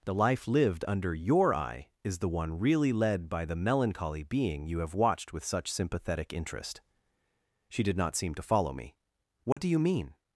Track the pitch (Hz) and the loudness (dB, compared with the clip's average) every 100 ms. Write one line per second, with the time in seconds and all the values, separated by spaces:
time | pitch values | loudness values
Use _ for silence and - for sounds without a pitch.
0 | - 95 110 131 - 135 127 82 - 101 | -2 2 4 2 2 4 4 2 -2 0
1 | 90 80 87 170 185 78 65 60 - _ | 0 -2 2 4 4 2 -2 -8 -14 _
2 | 107 87 92 82 80 82 120 160 143 110 | -8 -2 0 0 -2 0 2 2 2 2
3 | 110 98 82 85 80 82 98 135 120 90 | 2 0 -2 -4 -2 -2 2 2 2 0
4 | 80 78 73 135 113 73 76 85 80 95 | -4 -6 -4 0 0 -2 -4 -4 -2 2
5 | 113 85 - 82 - 92 - - 90 87 | 2 0 -6 -8 -4 -4 -4 -4 -4 -4
6 | - 80 78 80 80 - - - _ _ | -4 -4 -4 -6 -6 -8 -10 -14 _ _
7 | _ _ _ _ _ _ _ - 101 92 | _ _ _ _ _ _ _ -2 0 2
8 | 82 - 90 76 - 110 80 65 58 _ | 0 0 -4 -4 0 2 2 -4 -12 _
9 | _ _ _ _ - - 185 165 165 165 | _ _ _ _ -4 -2 2 2 2 0
10 | 69 - _ | -4 -12 _